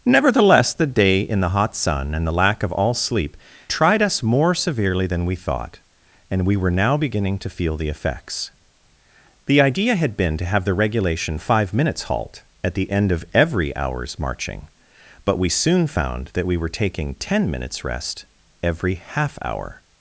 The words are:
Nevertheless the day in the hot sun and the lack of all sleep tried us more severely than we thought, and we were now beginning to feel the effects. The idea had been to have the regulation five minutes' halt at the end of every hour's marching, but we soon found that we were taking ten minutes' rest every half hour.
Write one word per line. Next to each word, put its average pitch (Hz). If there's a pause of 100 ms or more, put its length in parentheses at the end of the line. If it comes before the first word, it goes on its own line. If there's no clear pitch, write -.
Nevertheless 233
the 160
day 98
in 101
the 90
hot 104
sun 73
and 82
the 82
lack 92
of 101
all 107
sleep 92 (300)
tried 190
us 208
more 139
severely 95
than 87
we 92
thought, 64 (500)
and 92
we 101
were 92
now 101
beginning 107
to 98
feel 80
the 78
effects. - (920)
The 143
idea 190
had 143
been 80
to 87
have 95
the 98
regulation 92
five 107
minutes' 131
halt - (200)
at 90
the 95
end 101
of 82 (100)
every 110
hour's 64
marching, 60 (580)
but 95
we 90
soon 170
found 65
that 90
we 90
were 80
taking 78
ten 196
minutes' 62
rest - (360)
every 87
half -
hour. 50 (180)